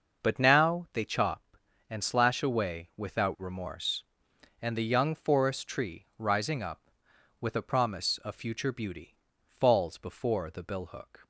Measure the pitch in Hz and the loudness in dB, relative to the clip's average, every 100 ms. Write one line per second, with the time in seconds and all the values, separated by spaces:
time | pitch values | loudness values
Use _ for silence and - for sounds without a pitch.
0 | _ _ 113 110 131 143 165 175 175 - | _ _ -4 2 6 6 6 0 -6 -6
1 | 104 - 101 76 _ _ _ _ _ 110 | -4 0 0 -2 _ _ _ _ _ -6
2 | - 123 120 - 139 117 95 85 85 - | 0 4 4 4 0 0 -2 -4 -12 -8
3 | 101 - 98 87 92 92 87 80 - - | -4 0 0 0 -8 -6 -8 -6 -6 -6
4 | _ _ _ _ - _ 117 113 113 123 | _ _ _ _ -20 _ -4 -2 2 2
5 | 147 156 - 143 131 127 - - 107 - | 2 -2 2 2 2 -2 -6 -6 -6 -8
6 | _ - 110 104 110 147 92 76 _ _ | _ -6 0 0 0 -4 -6 -8 _ _
7 | _ _ _ _ 117 110 - 131 120 92 | _ _ _ _ -4 -2 0 0 0 0
8 | - - 110 - 113 110 135 120 104 82 | -2 -2 -6 -6 -6 -2 -4 -4 -6 -8
9 | - _ _ _ _ _ 127 110 85 - | -14 _ _ _ _ _ 6 6 2 -8
10 | 92 - 123 107 80 92 85 98 90 - | -12 -4 0 0 -2 -10 -8 -8 -8 -14
11 | - - | -16 -20